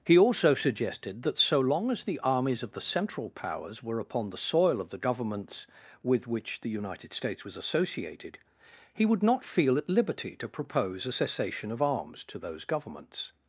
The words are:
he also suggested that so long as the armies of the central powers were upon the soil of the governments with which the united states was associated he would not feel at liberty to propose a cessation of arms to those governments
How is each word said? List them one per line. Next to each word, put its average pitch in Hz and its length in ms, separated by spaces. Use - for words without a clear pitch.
he 170 140
also 185 380
suggested 107 680
that 151 140
so - 220
long 151 320
as - 140
the 165 140
armies 131 440
of 117 80
the 95 100
central 175 480
powers 82 540
were 113 160
upon 107 320
the - 120
soil 165 380
of 90 80
the 101 80
governments 113 720
with 123 240
which 117 360
the 117 100
united 101 420
states - 320
was 87 140
associated 87 800
he 220 120
would 214 180
not 240 200
feel 131 340
at 147 140
liberty 190 460
to 117 120
propose 104 600
a 123 40
cessation 110 640
of 117 100
arms 107 440
to - 140
those 82 260
governments - 680